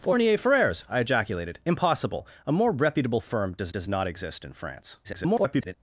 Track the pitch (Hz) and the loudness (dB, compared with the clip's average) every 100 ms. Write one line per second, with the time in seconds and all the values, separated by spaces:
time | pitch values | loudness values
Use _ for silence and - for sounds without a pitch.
0 | - 247 226 208 247 277 151 85 - 120 | 2 4 4 4 4 4 4 0 -2 0
1 | 120 127 107 90 85 85 165 170 175 147 | 2 2 2 -4 -4 -6 -2 2 2 2
2 | 120 90 - - - 160 233 139 151 151 | -2 -4 -8 -10 -2 2 2 2 0 2
3 | 127 113 - 113 95 87 92 98 90 95 | 0 0 0 -2 -2 -2 -4 -4 -2 -2
4 | 95 85 85 - 73 - 76 67 - - | -2 -4 -8 -8 -12 -12 -12 -10 -14 -14
5 | - - 170 226 190 175 - - | -12 -4 -2 0 0 -2 -4 -12